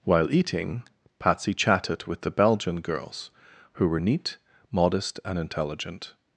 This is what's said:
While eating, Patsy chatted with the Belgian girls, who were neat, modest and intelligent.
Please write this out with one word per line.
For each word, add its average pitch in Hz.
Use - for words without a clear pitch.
While 85
eating, 113
Patsy 95
chatted -
with 87
the 87
Belgian 104
girls, 76
who 95
were 80
neat, 107
modest 92
and 92
intelligent. 78